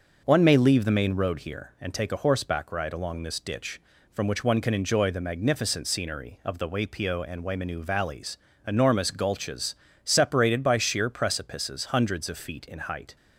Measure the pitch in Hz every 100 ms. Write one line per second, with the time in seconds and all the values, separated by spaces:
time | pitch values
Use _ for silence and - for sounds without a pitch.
0 | _ _ - 160 165 139 127 131 107 104
1 | 98 95 95 80 80 73 - _ 92 -
2 | 107 - 147 127 - 76 - 85 80 85
3 | 87 82 80 - - - - - _ _
4 | _ - 104 101 123 113 120 104 95 110
5 | 98 90 87 85 117 151 110 87 - -
6 | 85 73 62 - - 85 85 98 107 -
7 | 95 87 80 87 85 95 90 85 82 98
8 | 90 65 - - _ _ - 104 131 110
9 | 90 98 98 101 - 64 - - _ _
10 | - - 147 135 117 117 135 120 - 104
11 | 113 - 107 - - 73 - 67 - 131
12 | 113 90 85 85 - 76 - 80 - 78
13 | - - _